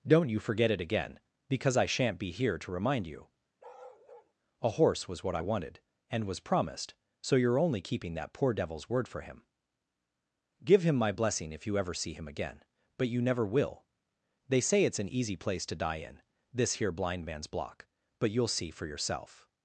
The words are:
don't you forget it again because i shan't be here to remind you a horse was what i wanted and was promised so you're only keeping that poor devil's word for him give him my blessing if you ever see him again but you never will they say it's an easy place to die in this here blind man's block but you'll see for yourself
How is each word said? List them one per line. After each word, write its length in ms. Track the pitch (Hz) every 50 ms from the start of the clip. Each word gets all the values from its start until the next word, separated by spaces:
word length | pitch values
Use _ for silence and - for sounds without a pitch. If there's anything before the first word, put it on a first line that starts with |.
| _
don't 240 | 127 151 165 175 127
you 100 | 110 104
forget 320 | - - 110 98 113 110
it 100 | 107 87
again 380 | 87 80 104 95 67 55 - - _ _ _ _ _
because 300 | _ 135 120 - 139 120
i 80 | 123 101
shan't 320 | 90 - - 131 113 95
be 140 | 87 107 90
here 260 | 82 101 131 113 87
to 140 | 76 - -
remind 340 | 90 87 101 127 143 123 92
you 220 | 80 71 - - _ _ _ _ _ _ _ - - - - - - - - - - - - _ _ _ _ _ _ _ _
a 80 | - 117
horse 400 | 101 - 160 117 85 - - -
was 140 | 90 85 -
what 120 | 95 85
i 60 | 82
wanted 400 | 85 95 110 104 78 62 - - _ _ _ _ _ _
and 160 | 127 113 110
was 140 | 98 92 -
promised 540 | _ - 190 165 101 76 65 - - - - _ _ _ _ _
so 160 | - - 143
you're 240 | 131 123 120 120 135
only 200 | 175 175 127 95
keeping 340 | - - 127 110 - 87 82
that 180 | 80 73 -
poor 200 | - - 143 131
devil's 360 | 110 98 90 80 82 78 - -
word 180 | 117 127 113
for 140 | - - 80
him 240 | 73 - 67 58 _ _ _ _ _ _ _ _ _ _ _ _ _ _ _ _ _ _ _ _ _ _ _ _ -
give 180 | 123 185 202
him 140 | 170 165 147
my 160 | 127 113 104
blessing 400 | 98 95 110 107 - - 87 78
if 120 | 78 76 -
you 120 | 107 101
ever 180 | 98 95 87 82
see 180 | - - 87
him 140 | 78 80 82
again 380 | 71 73 - 92 71 60 - _ _ _ _ _ _ _
but 100 | - 131
you 140 | 117 120 123
never 260 | 120 127 123 123 113
will 380 | 98 104 143 113 67 - - _ _ _ _ _ _ _ _ _ _ _ _ _ -
they 100 | 135 131
say 240 | - - 202 208
it's 160 | 180 120 - -
an 80 | 101
easy 300 | 92 - 127 123 104 98
place 280 | 85 - 110 95 87 -
to 200 | - 92 78 85
die 160 | 80 80 80
in 200 | 71 60 - - _ _ _ _ _ _
this 200 | - 117 120 101
here 180 | - - 113 98
blind 340 | 85 87 95 87 90 92 80
man's 220 | 82 78 76 -
block 400 | - - 87 71 - - _ - _ _ _ _ _ _ _
but 120 | 127 110
you'll 260 | 104 123 120 107 -
see 120 | - 101 80
for 180 | - - 87
yourself 640 | 78 73 71 - - 87 65 - - - - - _ _ _